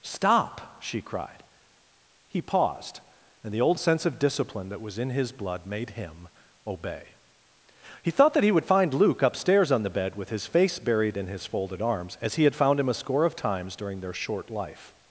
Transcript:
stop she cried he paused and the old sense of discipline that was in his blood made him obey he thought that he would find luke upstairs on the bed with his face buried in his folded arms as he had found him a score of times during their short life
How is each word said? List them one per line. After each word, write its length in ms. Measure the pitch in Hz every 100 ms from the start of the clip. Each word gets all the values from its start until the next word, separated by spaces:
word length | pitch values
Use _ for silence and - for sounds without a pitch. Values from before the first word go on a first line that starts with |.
stop 760 | - - 196 226 - - - -
she 220 | - 113
cried 420 | - 95 71 - - _ _ _ _ _ _ _ _
he 140 | 185
paused 600 | - 190 117 69 - - - _ _ _
and 100 | 104
the 80 | 107
old 180 | 135 170
sense 260 | - 165
of 140 | 175 113
discipline 500 | 139 - - 98 95
that 120 | 101
was 160 | 110 98
in 140 | 131
his 200 | 123 123
blood 340 | 117 95 90
made 260 | 90 104 120
him 360 | - 87 82 87 _ _ _
obey 440 | - 90 90 78 - - _ _ _ _ _ _ - -
he 100 | -
thought 220 | - 294
that 100 | 302
he 80 | 208
would 140 | 175
find 280 | - 190 175
luke 280 | 135 202 131
upstairs 500 | 131 - - 202 151
on 120 | 123
the 60 | 101
bed 260 | 92 95
with 140 | 95 95
his 180 | 110 -
face 320 | 170 185 -
buried 380 | 120 110 107 101
in 100 | 95
his 180 | 95
folded 360 | - 107 95 90
arms 360 | 113 101 90 -
as 140 | 120
he 100 | -
had 100 | 151
found 240 | - 139 143
him 100 | 131
a 40 |
score 320 | 120 - 139
of 100 | 165
times 400 | - 117 92 92
during 260 | - 101 95
their 120 | 92
short 360 | 90 - 104 -
life 440 | 110 87 - - _ _